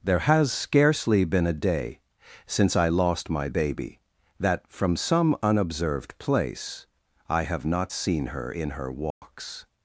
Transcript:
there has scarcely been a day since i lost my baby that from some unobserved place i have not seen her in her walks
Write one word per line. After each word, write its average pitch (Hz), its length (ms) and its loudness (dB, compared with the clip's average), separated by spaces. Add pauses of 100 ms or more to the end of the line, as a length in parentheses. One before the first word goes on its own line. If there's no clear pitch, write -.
there 90 160 2
has 151 320 4
scarcely 143 720 2
been 85 200 2
a 85 80 0
day 76 460 -4 (480)
since - 280 2
i 85 140 4
lost 87 400 0
my 71 200 -2
baby 71 520 -4 (400)
that 90 300 0
from 87 260 0
some 165 460 2
unobserved 82 760 0
place - 680 -4 (440)
i 82 160 0
have 78 200 -6
not 87 280 -2
seen 76 360 -2
her 62 240 -8
in 76 200 -6
her 67 200 -8
walks - 720 -10 (180)